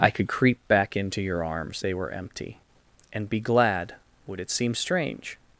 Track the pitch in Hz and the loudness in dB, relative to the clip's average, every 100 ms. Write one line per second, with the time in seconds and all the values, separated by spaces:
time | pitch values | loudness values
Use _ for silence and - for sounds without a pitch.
0 | 107 - 98 - 127 120 _ 101 101 101 | 4 2 -2 4 4 4 _ 4 4 -2
1 | 98 104 95 87 82 80 78 92 98 92 | -2 -4 -2 -2 -2 -4 -6 -4 -4 -2
2 | 85 95 92 - - 117 _ _ _ _ | -4 -8 -10 -10 -12 -12 _ _ _ _
3 | _ 110 101 110 117 120 117 92 87 - | _ -8 -2 -2 4 4 4 2 -6 -12
4 | _ _ - 92 95 - 120 113 - 180 | _ _ -12 -10 -6 0 0 0 -2 -2
5 | 143 53 - - _ | -2 -6 -12 -16 _